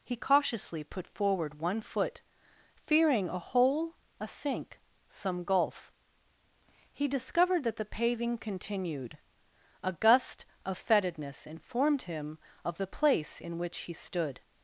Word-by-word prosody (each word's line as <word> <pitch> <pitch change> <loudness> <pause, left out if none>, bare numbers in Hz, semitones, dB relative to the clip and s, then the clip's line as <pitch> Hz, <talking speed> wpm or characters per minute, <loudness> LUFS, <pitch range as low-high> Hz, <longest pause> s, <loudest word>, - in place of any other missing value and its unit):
He 245 - -3
cautiously 235 - +2
put 180 +4 -8
forward 170 -7 -1
one 185 +7 0
foot, 485 - -2 0.5
fearing 305 - +4
a - - -3
hole, 270 - +2 0.2
a - - -4
sink, 285 -2 -5 0.3
some 180 -2 -3
gulf; 190 0 0 1.0
he 285 - 0
discovered 340 +5 +2
that 230 -2 0
the 215 - -3
paving 235 +2 0
continued. 185 - -5 0.7
A 185 - +1
gust 225 +8 +5 0.2
of 190 -1 -3
fetidness 170 -10 +1
informed 255 - 0
him 155 -3 -6 0.3
of 170 -1 -3
the 195 -1 -2
place 270 - +2
in 170 0 -6
which 175 0 -4
he 170 - -6
stood. 160 -6 -4
200 Hz, 130 wpm, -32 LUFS, 170-255 Hz, 1.0 s, gust